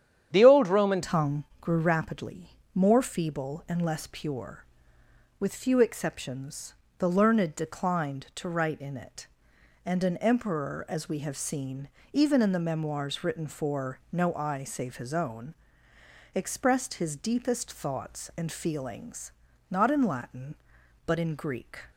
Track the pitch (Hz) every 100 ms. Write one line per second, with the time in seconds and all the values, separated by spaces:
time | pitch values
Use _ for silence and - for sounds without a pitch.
0 | _ _ _ 175 247 285 190 202 202 190
1 | 160 170 147 147 - - - 165 165 160
2 | 160 160 110 175 170 - _ 185 196 233
3 | 262 - 156 147 135 160 - 170 170 156
4 | - - 156 131 98 - - _ _ _
5 | _ - _ _ 196 - 254 254 220 -
6 | 160 - - 131 135 - - _ _ _
7 | 180 180 220 226 170 - 160 - 185 175
8 | 147 135 - - 180 170 160 147 139 131
9 | - - - _ _ _ _ _ - 180
10 | 185 175 220 240 226 156 143 151 - 156
11 | - 151 147 139 - 143 135 131 139 _
12 | - 277 294 277 208 180 165 160 156 147
13 | 139 - 175 - 156 - 147 143 131 -
14 | _ 175 175 165 151 139 135 - 127 -
15 | 120 160 143 113 131 - _ _ _ -
16 | - - - 190 - - 254 254 - -
17 | 165 147 220 233 240 240 - - 147 131
18 | - - - - 165 - 175 151 127 98
19 | - - - _ _ _ _ 185 233 294
20 | 233 127 - 123 135 - _ - _ _
21 | - 165 165 151 160 123 - - -